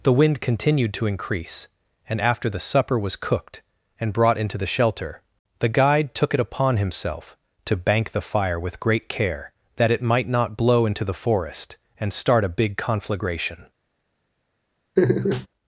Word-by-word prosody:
The 130 Hz, -, +5 dB
wind 150 Hz, 0 st, +4 dB
continued 120 Hz, -2 st, +1 dB
to 105 Hz, -, -2 dB
increase, 100 Hz, -3 st, -3 dB, 0.4 s
and 110 Hz, -, -2 dB
after 120 Hz, +1 st, +1 dB
the 100 Hz, -4 st, -6 dB
supper 130 Hz, +7 st, +4 dB
was 100 Hz, -4 st, -1 dB
cooked -, -, -4 dB, 0.4 s
and 110 Hz, -2 st, -3 dB
brought 115 Hz, +1 st, +4 dB
into 105 Hz, -2 st, -3 dB
the 95 Hz, -, -4 dB
shelter, 110 Hz, +1 st, -1 dB, 0.4 s
the 120 Hz, -, +1 dB
guide 140 Hz, +4 st, +3 dB
took 150 Hz, -, +1 dB
it 145 Hz, -, +2 dB
upon 130 Hz, 0 st, 0 dB
himself 95 Hz, -5 st, -1 dB, 0.3 s
to 110 Hz, -, +1 dB
bank 105 Hz, +4 st, 0 dB
the 105 Hz, -, -2 dB
fire 95 Hz, -5 st, -1 dB
with 90 Hz, 0 st, -7 dB
great 110 Hz, 0 st, 0 dB
care, -, -, -3 dB, 0.2 s
that 115 Hz, -1 st, +3 dB
it 120 Hz, -, +1 dB
might 120 Hz, +1 st, +1 dB
not 120 Hz, -4 st, 0 dB
blow 120 Hz, 0 st, +4 dB
into 105 Hz, +1 st, -2 dB
the 95 Hz, -2 st, -4 dB
forest -, -, -2 dB, 0.2 s
and 105 Hz, -2 st, -1 dB
start 120 Hz, -5 st, +4 dB
a 90 Hz, -4 st, -4 dB
big 105 Hz, 0 st, -1 dB
conflagration. 100 Hz, -7 st, -3 dB
110 Hz, 160 wpm, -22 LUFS, 100-120 Hz, 0.4 s, The